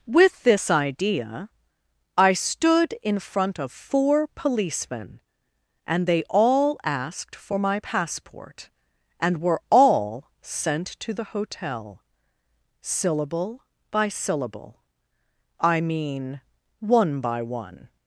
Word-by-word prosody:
With 350 +10 +6
this 225 -5 +4
idea 150 - -1 0.7
I 190 +1 +8
stood 330 - +2
in 205 -1 -1
front 190 -3 -3
of 135 -3 -5
four 285 - +1
policemen, 180 - -4 0.7
and 175 +3 0
they 170 -3 +2
all 265 +8 +4
asked 145 +2 -5
for 200 - -5
my 200 +1 0
passport 175 -5 -6 0.5
and 170 -1 0
were 170 -2 0
all 130 - +5
sent 160 +2 -3
to 225 - -6
the 220 0 -9
hotel, 115 - -7 0.8
syllable 170 - -2 0.3
by 215 0 +2
syllable, 125 - -5 0.8
I 165 -1 +3
mean 140 -5 -5 0.4
one 210 - +3
by 120 -1 -3
one. 115 -6 -10
175 Hz, 105 wpm, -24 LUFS, 140-215 Hz, 0.8 s, I